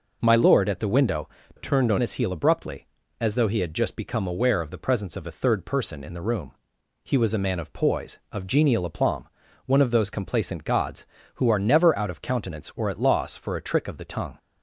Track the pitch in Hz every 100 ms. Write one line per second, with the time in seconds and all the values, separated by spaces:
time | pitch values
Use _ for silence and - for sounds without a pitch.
0 | _ _ 117 117 156 139 98 98 104 120
1 | 120 80 73 - _ - - 135 120 95
2 | 113 - 107 90 143 165 - 71 _ _
3 | _ _ 113 110 110 107 87 80 113 -
4 | - 117 92 87 123 98 78 87 - 123
5 | 98 95 82 - 131 104 - 139 - 76
6 | 71 87 95 113 69 _ _ _ _ _
7 | - 135 113 104 98 92 78 - 151 80
8 | 69 - _ 104 95 139 151 113 87 -
9 | 131 71 - _ _ _ - 135 127 113
10 | 101 - 92 117 98 82 - 120 71 -
11 | - - - _ 120 104 104 151 170 101
12 | 104 85 - 127 95 76 - - 107 90
13 | 131 95 69 - - 87 - 160 - 73
14 | - - 78 - _ _